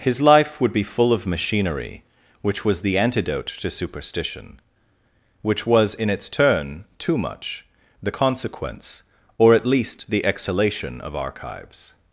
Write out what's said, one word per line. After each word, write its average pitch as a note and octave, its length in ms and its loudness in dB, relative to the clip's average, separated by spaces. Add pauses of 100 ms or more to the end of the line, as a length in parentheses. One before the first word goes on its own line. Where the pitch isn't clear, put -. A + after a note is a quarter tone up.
His B2+ 180 0
life D3 400 6
would A#2 140 2
be G#2+ 80 2
full A#2+ 320 2
of G2+ 140 -2
machinery, E2 720 -2 (400)
which G2+ 240 -4
was G2+ 160 2
the G2 160 0
antidote F#2+ 480 0 (140)
to F#2+ 100 -4
superstition, D2 880 -8 (840)
which G#2+ 240 -2
was A2 260 4
in G#2+ 160 -2
its G2 180 -2
turn, E2+ 580 0 (120)
too D#3+ 220 -2
much, - 480 -8 (340)
the G2+ 100 -4
consequence, - 920 -4 (340)
or A2+ 180 10
at A2+ 120 2
least - 420 0
the G#2+ 160 0
exhalation, F#2+ 760 -2
of D2+ 160 -8
archives. A1 760 -10 (180)